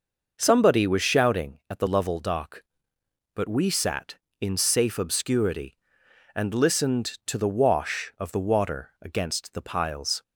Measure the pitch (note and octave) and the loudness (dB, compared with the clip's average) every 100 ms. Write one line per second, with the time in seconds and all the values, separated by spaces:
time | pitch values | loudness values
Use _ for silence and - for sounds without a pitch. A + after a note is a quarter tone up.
0 | _ _ _ _ - A#3+ A3 A#2 G2+ F#2 | _ _ _ _ 4 6 6 6 4 2
1 | - C#3 B2 G2 C#2+ C2+ _ G2 F#2+ G2 | 2 4 4 2 -4 -12 _ -4 0 0
2 | F2+ E2+ F#2 E2 D2 - _ _ _ _ | 0 -4 -2 -4 -6 -18 _ _ _ _
3 | _ _ _ - G#2 A2+ F#3+ - F#2+ C#2 | _ _ _ -6 -2 0 0 0 -2 -4
4 | - - _ _ G2+ F#2 - B2 A#2+ - | -10 -20 _ _ -4 0 0 2 0 0
5 | F2 - - B2 G#2 D#2+ C2+ _ _ _ | -4 -4 0 0 0 -2 -10 _ _ _
6 | _ _ _ - G#2 A2+ D3+ - C#3 B2 | _ _ _ -4 -2 2 2 2 0 0
7 | A2+ - - A2 G#2 G2+ C3 D#2+ - - | -4 -10 -8 -2 -2 2 2 2 -2 -8
8 | - _ F#2+ G2 G2 G#2+ F#2+ C#2+ - _ | -8 _ -6 -4 0 0 0 -6 -10 _
9 | - - F2 - - - - F2+ E2 D2 | -8 -6 -4 -6 -8 -12 -6 -4 -4 -4
10 | C#2 - _ | -6 -6 _